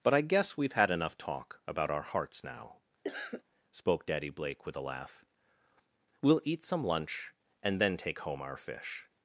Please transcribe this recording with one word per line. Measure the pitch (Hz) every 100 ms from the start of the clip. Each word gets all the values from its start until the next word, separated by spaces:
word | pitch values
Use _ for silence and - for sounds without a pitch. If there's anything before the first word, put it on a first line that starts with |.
"But | 123
I | 143
guess | 156 190 196 -
we've | 139
had | - 101
enough | 87 80
talk | - - 69 - - -
about | 85 76
our | 76
hearts | - 92 71 -
now," | - 120 110 - _ _ - - - 247 _ _ _
spoke | - - 82
Daddy | - 76 71
Blake | 69 73 69 -
with | 71
a |
laugh. | 67 65 69 - _ _ _ _ _ _ _ _ _ _
"We'll | 135 156
eat | 151 160
some | - 175
lunch | 107 80 78 - - _ _ _
and | 101 95
then | 101 90
take | 87 -
home | 82 69
our | 67 65
fish." | - 58 - - - _